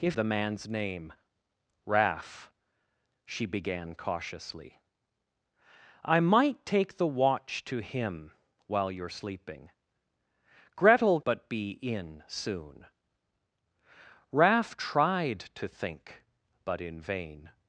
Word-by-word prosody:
"If 175 0 0
the 110 - 0
man's 105 -1 -2
name, 95 -8 -5 0.7
Raff," - - +1 0.7
she 115 - -4
began 90 -5 -5
cautiously, - - -8 1.2
"I 165 +1 +5
might 235 +11 +5
take 195 -1 +1
the 175 - +3
watch 135 -2 +1
to 125 - -5
him 100 - -6 0.3
while 100 -2 0
you're 90 -1 -8
sleeping. 95 +1 -11 1.0
Gretel 210 -4 +7
but 120 -2 -1
be 105 -4 -5
in 90 -11 -6
soon." 75 -5 -7 1.5
Raff 190 - +5
tried 150 - +1 0.2
to - - -6
think - - -10 0.4
but - - -4
in 80 -1 -10
vain. 80 -3 -8
110 Hz, 100 wpm, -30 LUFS, -, 1.5 s, Gretel